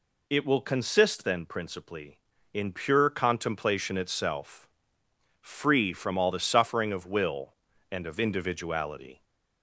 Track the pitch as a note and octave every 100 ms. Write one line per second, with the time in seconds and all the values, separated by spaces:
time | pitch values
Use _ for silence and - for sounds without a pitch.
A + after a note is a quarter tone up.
0 | _ _ _ C#3+ C#3+ C3+ - C3 A#2 -
1 | G#3 - G#2 F2+ D#2+ - E2+ - - E2
2 | D2 _ _ _ _ G#2 G2+ F2+ - C#3
3 | C#3+ - B2 A#2+ A#2+ G#2 A2 G2 - F#2+
4 | F2+ - F2+ D2 - - - _ _ _
5 | _ _ _ _ - - D3 C#3 G2+ E2+
6 | G2+ F#2 F#2 F2+ - A#2+ A#2 A#2 G#2+ F#2+
7 | F2 G#2 F2+ C#2 C2+ _ _ _ _ F#2
8 | E2 D#2 A2+ F#2+ F2+ E2+ E2+ D#2+ D2+ C#2
9 | C2 C2 _ _ _ _